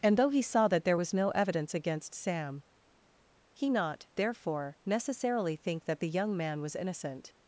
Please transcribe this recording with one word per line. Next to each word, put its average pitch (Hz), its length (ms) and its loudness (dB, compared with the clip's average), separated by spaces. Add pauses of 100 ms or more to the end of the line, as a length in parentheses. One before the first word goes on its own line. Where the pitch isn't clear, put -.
And 208 140 6
though 262 120 4
he 277 120 2
saw 220 260 4
that 175 160 4
there 180 140 4
was 175 180 0
no 196 180 2
evidence 165 440 0
against 156 400 -4
Sam, 147 480 -4 (880)
he 277 160 -2
not, 180 460 0
therefore, 156 720 -2
necessarily 226 720 0
think 165 300 -4
that 160 120 -2
the 170 100 -2
young 190 280 0
man 156 240 -4
was 151 160 -6
innocent. 165 560 -8 (140)